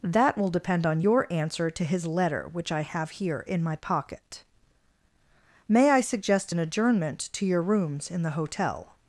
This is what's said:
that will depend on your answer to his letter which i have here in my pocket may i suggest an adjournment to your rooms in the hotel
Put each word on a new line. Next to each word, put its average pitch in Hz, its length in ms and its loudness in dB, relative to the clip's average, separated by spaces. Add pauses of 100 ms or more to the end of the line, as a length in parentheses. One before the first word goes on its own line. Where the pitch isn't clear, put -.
that 214 320 4
will 196 140 0
depend 175 380 0
on 160 160 2
your 220 280 4
answer 160 400 -2
to 170 140 -4
his 170 220 -2
letter 160 480 -2
which 175 180 -6
i 151 100 -2
have 160 280 -6
here 165 320 -4
in 175 200 -4
my 160 140 -2
pocket - 680 -8 (1200)
may 247 220 6
i 269 120 6
suggest 196 520 0
an 170 80 0
adjournment 170 760 0
to - 140 -4
your 180 160 2
rooms 170 480 0
in 175 120 -2
the 160 100 -2
hotel 151 640 -4 (120)